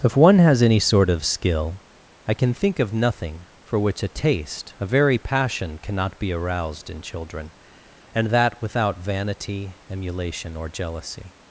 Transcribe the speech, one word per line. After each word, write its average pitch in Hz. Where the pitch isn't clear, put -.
If 120
one 185
has 147
any 113
sort 98
of 82
skill, 82
I 110
can 123
think 196
of 110
nothing 110
for -
which 104
a 104
taste, -
a 101
very 131
passion, 120
cannot 95
be 95
aroused 85
in 80
children, 80
and 113
that 120
without 101
vanity, 98
emulation, 90
or 80
jealousy. 82